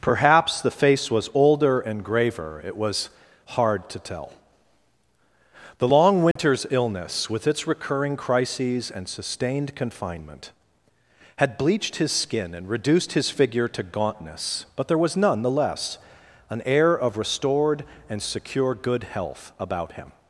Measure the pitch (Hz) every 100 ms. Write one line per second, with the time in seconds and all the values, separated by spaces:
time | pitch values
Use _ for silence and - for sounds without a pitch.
0 | - 113 147 160 - - 123 - 143 135
1 | - 113 - - 143 147 147 127 110 107
2 | 95 113 120 107 80 78 82 101 107 98
3 | - _ - _ - - 113 101 85 92
4 | - 87 69 - _ _ _ _ _ _
5 | _ _ _ _ _ - - - 123 143
6 | 180 190 165 - 160 131 - 131 120 95
7 | 82 - - 110 151 151 - 151 - 139
8 | 143 143 - 127 127 - 127 123 117 101
9 | 90 - - - 127 139 143 - 120 -
10 | 95 85 76 69 - _ _ _ _ _
11 | _ _ - - 139 104 139 208 - -
12 | 156 - - 113 87 87 92 113 135 170
13 | - 151 131 - 131 117 120 - 95 104
14 | 107 - 78 78 - - - - - 160
15 | 165 185 202 110 123 135 120 76 - -
16 | - - - - _ 113 127 139 165 170
17 | 123 107 104 - 139 143 151 151 135 -
18 | - 104 - 110 - 131 131 120 123 120
19 | 104 107 85 - - - 90 90 82 -
20 | 69 _